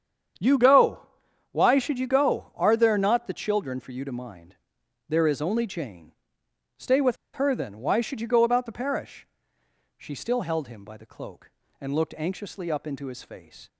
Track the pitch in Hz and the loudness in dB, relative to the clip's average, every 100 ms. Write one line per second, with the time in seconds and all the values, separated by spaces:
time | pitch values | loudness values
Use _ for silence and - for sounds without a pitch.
0 | _ _ _ _ 208 277 247 277 156 92 | _ _ _ _ 2 6 8 8 6 0
1 | - _ _ _ _ 147 196 277 - 247 | -20 _ _ _ _ 2 4 4 2 -4
2 | 254 262 285 120 - - 180 226 226 208 | 2 2 2 0 -6 0 2 4 4 4
3 | 196 233 - - - 208 151 127 - 127 | 2 0 -2 -6 -2 -2 -2 -8 -8 -8
4 | 139 120 123 90 85 _ _ _ _ _ | -6 -8 -10 -14 -20 _ _ _ _ _
5 | _ 160 160 143 156 226 226 180 127 87 | _ 2 2 2 -2 -2 -2 -6 -8 -12
6 | 78 _ _ _ _ _ _ _ - 262 | -20 _ _ _ _ _ _ _ 0 2
7 | 269 - _ - 285 220 120 104 131 214 | 2 -2 _ -2 -2 0 -6 -6 0 0
8 | 233 226 220 233 233 247 247 202 269 233 | -2 -6 0 2 4 0 -2 -8 -6 -6
9 | - - _ _ _ _ _ _ _ _ | -8 -20 _ _ _ _ _ _ _ _
10 | - 139 - 247 160 160 123 113 101 110 | -12 -8 -2 -2 -2 -4 -4 -14 -14 -16
11 | 110 - 120 90 - _ _ _ 139 147 | -18 -12 -12 -12 -20 _ _ _ -4 -2
12 | 160 143 160 190 202 - 170 151 156 135 | -4 -4 -6 -6 -12 -10 -6 -4 -6 -8
13 | 139 123 - 101 82 - - | -8 -10 -14 -18 -18 -20 -20